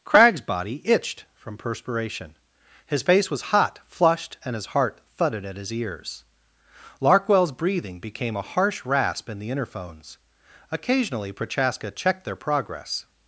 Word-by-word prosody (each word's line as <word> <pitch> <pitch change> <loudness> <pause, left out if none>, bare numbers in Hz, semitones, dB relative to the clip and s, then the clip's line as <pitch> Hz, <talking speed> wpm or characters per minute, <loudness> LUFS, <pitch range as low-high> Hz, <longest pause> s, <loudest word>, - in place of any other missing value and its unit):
Crag's 230 - +9
body 105 +7 -4
itched 230 -1 +2
from 105 -2 -13
perspiration. 115 -8 -6 0.5
His 145 -3 -1
face 190 +2 +5
was - - -3
hot, 205 - +4
flushed 165 -1 +2
and 125 -4 -4
his 105 -5 -6
heart - - 0
thudded 105 -3 -2
at 95 0 -9
his 100 +1 -7
ears. 115 -4 -6 0.8
Larkwell's 195 -3 +6
breathing 165 - -3
became 110 +3 -5
a 100 - -2
harsh 195 - 0
rasp 135 -2 0
in 105 -3 -8
the 105 +4 -7
interphones. 90 - -7 0.5
Occasionally 160 - -1
Prochaska 125 -1 -2
checked 185 - -1
their - - -5
progress. 145 -6 -3
125 Hz, 140 wpm, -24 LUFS, -, 0.8 s, Crag's